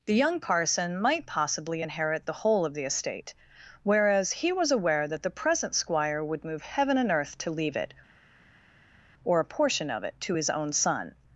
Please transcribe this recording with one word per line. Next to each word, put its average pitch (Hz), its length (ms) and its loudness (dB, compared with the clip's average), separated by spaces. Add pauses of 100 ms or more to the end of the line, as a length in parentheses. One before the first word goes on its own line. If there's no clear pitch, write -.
The 214 80 4
young 311 240 4
parson 175 600 0
might 277 280 0
possibly 160 560 -2
inherit 156 480 -2
the 156 120 -6
whole 208 280 4
of 143 80 -6
the 147 100 -4
estate, - 480 -6 (480)
whereas 202 500 4
he 349 220 -2
was 359 180 2
aware 160 360 2
that 151 160 -6
the 185 80 -2
present 311 420 -2
Squire 151 500 0
would 151 220 -4
move 160 160 -6
heaven 277 380 0
and 240 120 2
earth 147 280 0
to 170 120 -4
leave 151 260 -2
it, - 180 -6 (1300)
or 170 160 4
a 156 40 0
portion 254 440 0
of 107 160 -4
it, - 160 -8
to 185 140 -4
his 156 160 0
own 147 240 -2
son. 127 420 -2 (220)